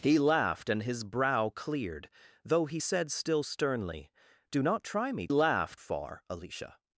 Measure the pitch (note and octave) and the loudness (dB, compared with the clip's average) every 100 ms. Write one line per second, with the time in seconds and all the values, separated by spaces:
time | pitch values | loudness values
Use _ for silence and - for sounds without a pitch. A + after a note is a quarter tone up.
0 | C#3+ D3+ C#3+ D#3 G2+ D#2+ - G#2+ G#2+ A#2+ | 6 6 6 4 2 0 -2 -2 -2 -4
1 | G#2 A#2+ C3+ B2+ A2 - - D3+ G2 D2+ | -4 0 2 2 0 -2 -4 -4 -4 -6
2 | - - - _ - E3 D3+ D#3+ - F#3 | -14 -20 -20 _ 0 2 2 -4 -2 -2
3 | D#3 - - D#3 C#3+ - C#3+ B2 F#2 D#2+ | -2 -4 0 0 0 -2 0 0 -4 -6
4 | D2 _ _ _ _ C#3 C#3 G#3+ - G#3 | -12 _ _ _ _ 2 2 0 -2 -2
5 | B3+ A3 F2 C#3+ D#3 A2 D#2+ - - D2+ | -2 -4 0 4 4 2 0 -6 -6 -6
6 | C#2+ - _ F2+ E2 - - - _ | -6 -12 _ -10 -10 -12 -14 -16 _